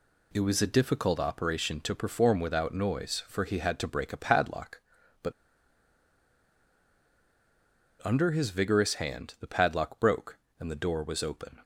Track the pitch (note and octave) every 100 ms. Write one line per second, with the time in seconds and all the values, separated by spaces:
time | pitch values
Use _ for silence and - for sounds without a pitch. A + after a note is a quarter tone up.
0 | _ _ _ G#2 G2 G2+ G2+ C3 C3+ -
1 | G2 D#2+ D2 - E2+ D#2+ - D#2 - G2+
2 | G#2 - A#2 G2+ E2 D#2+ D#2+ F2+ G2+ D#2+
3 | - - - - F#2+ F#2 F2 E2 - D2
4 | C2 - - C3 - - - - _ _
5 | _ _ - - _ _ _ _ _ _
6 | _ _ _ _ _ _ _ _ _ _
7 | _ _ _ _ _ _ _ _ _ _
8 | G2+ B2+ F3 D#3 C3 F2+ G2 G#2 G2+ -
9 | D2+ B1+ - - - - F2 D#2+ D#2 -
10 | A2+ E2+ - - _ _ E2 D2 E2+ D#2+
11 | D2+ D2+ D#2+ - - -